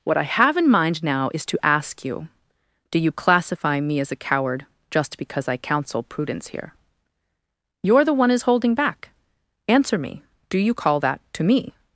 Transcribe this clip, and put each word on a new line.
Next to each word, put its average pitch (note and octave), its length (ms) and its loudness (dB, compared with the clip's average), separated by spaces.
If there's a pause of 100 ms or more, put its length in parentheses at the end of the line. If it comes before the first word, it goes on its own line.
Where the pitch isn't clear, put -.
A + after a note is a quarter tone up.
What D#3 140 0
I D3+ 60 0
have C4+ 340 2
in E4+ 120 4
mind E3 340 2
now C3+ 280 0
is - 140 -6
to - 160 -4
ask D3+ 420 0
you, C#3+ 240 -8 (640)
do - 80 -2
you E3 140 2
classify E3 680 0
me D3 200 -2
as C#3 120 -4
a C#3+ 40 -4
coward C3+ 500 -4 (240)
just - 280 -2
because - 300 -6
I B2+ 100 -4
counsel D3 440 -4
prudence - 460 -8
here?" - 260 -12 (1080)
"You're A#3+ 200 6
the C#4+ 160 2
one B3 120 4
is B3 180 2
holding A#3+ 240 2
back." C4 360 -4 (580)
"Answer A#3+ 320 2
me! - 240 -10 (260)
Do F#3+ 80 0
you G#3 160 2
call D3 280 0
that C#3 200 -2 (120)
to - 100 -4
me?" A3+ 320 0 (200)